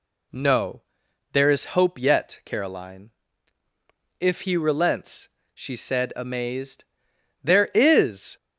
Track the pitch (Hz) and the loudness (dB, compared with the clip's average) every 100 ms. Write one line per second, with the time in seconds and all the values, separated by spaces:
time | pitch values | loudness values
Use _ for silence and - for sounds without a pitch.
0 | _ _ _ 127 143 127 95 - _ _ | _ _ _ -4 0 0 -2 -8 _ _
1 | _ _ _ 139 143 143 - 185 180 123 | _ _ _ 2 2 2 0 0 0 2
2 | 127 143 - - - 110 98 92 92 95 | 0 0 -2 -18 -8 -6 -6 -8 -12 -16
3 | 107 _ _ _ _ _ _ _ _ _ | -20 _ _ _ _ _ _ _ _ _
4 | _ _ 185 180 190 175 156 147 170 117 | _ _ -2 -2 -2 0 0 2 0 0
5 | - - - _ _ - - 123 - 127 | -4 -10 -10 _ _ -16 -10 -8 -4 -2
6 | 127 - 127 123 120 127 135 - _ _ | -2 -6 -6 -4 -4 -6 -8 -12 _ _
7 | _ _ _ _ 135 190 202 214 285 302 | _ _ _ _ 2 2 4 4 6 6
8 | 139 98 - - _ | 4 -2 -8 -8 _